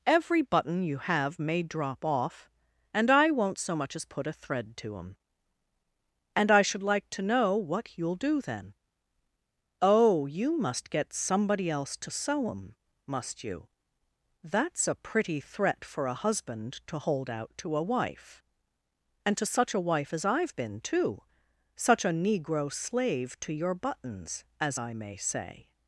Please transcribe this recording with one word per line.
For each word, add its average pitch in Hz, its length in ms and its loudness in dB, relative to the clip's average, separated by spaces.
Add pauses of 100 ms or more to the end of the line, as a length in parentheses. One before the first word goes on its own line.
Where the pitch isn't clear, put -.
Every 330 360 6
button 175 400 2
you 151 160 0
have 147 400 0
may 160 240 0
drop 156 420 -4
off, 147 460 -2 (420)
and 226 200 4
I 285 180 8
won't 208 300 0
so - 160 -4
much 143 200 -4
as 160 100 -6
put - 200 -6
a 151 80 -4
thread 113 440 -6
to 104 200 -8
'em. 92 180 -10 (1200)
And 208 140 4
I 202 120 10
should 190 200 -2
like 202 280 0
to - 120 -6
know 214 340 2
what 190 420 -4
you'll 170 160 -2
do 285 260 0
then? 104 340 -8 (1040)
Oh, 196 440 6
you 214 320 0
must 160 320 -2
get - 240 -2
somebody 196 560 2
else 143 280 -2
to - 140 -10
sew 285 380 -2
'em, 98 280 -10 (300)
must 131 360 -6
you? 92 240 -8 (760)
That's 208 460 0
a 160 80 0
pretty 175 460 -2
threat - 420 0
for - 240 -4
a 123 140 -4
husband 127 680 -4
to 156 120 -6
hold 135 300 -2
out 113 280 -6
to 156 180 -4
a 151 80 0
wife! 175 580 -4 (840)
And 208 120 2
to 220 80 -2
such 247 300 0
a 196 60 2
wife 165 320 0
as 160 120 -4
I've 285 320 0
been, 107 260 -6
too: 240 420 -2 (520)
such - 300 2
a 170 120 0
negro 160 540 0
slave 185 680 -4
to 165 120 -6
your 170 200 -2
buttons, 113 720 -8 (160)
as 143 180 0
I 120 180 -6
may 104 220 -10
say! - 580 -8 (140)